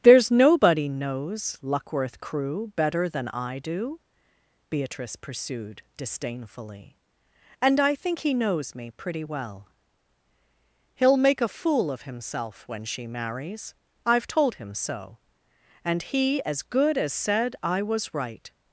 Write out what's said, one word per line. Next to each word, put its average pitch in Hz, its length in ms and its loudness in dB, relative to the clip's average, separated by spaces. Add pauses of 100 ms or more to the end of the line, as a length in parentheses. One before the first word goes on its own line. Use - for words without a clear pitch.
'There's 240 280 10
nobody 240 580 6
knows 139 720 -4
Luckworth 139 580 -2
Crewe 156 560 -6
better 170 320 0
than 139 200 -4
I 123 320 -6
do,' 202 400 -6 (720)
Beatrice 131 440 -6
pursued 113 680 -10 (120)
disdainfully, 120 1000 -10 (640)
'and 269 180 4
I 285 140 2
think 349 260 -4
he 285 140 0
knows 208 400 0
me 120 160 -10
pretty 160 340 -8
well. 123 460 -8 (1300)
He'll 262 220 6
make 269 240 2
a 226 80 0
fool 254 420 0
of 127 120 -8
himself 120 680 -8
when 110 160 -8
she 120 220 -8
marries; 123 680 -8 (300)
I've 233 220 2
told - 280 2
him 104 180 -10
so, 104 440 -8 (680)
and 170 180 -2
he 269 420 -2
as 147 200 -6
good 285 340 0
as 151 160 -2
said 226 480 -2
I 180 220 -2
was 220 300 -4
right. 123 360 -8 (240)